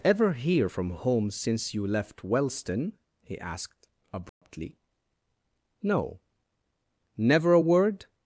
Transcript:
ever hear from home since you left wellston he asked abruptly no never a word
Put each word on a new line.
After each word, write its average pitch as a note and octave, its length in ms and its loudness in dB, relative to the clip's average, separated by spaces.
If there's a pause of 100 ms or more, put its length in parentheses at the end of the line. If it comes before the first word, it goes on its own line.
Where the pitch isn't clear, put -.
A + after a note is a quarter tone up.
ever G3+ 300 2
hear C3+ 340 2
from F2+ 260 -4
home G#2+ 380 0
since - 440 -4
you G#2 120 -2
left G#2 380 -4
wellston B2 680 -2 (280)
he - 160 -12
asked - 520 -12 (240)
abruptly - 640 -14 (1040)
no G3 380 -2 (960)
never D#3 340 4
a F3 80 8
word F3+ 480 2 (200)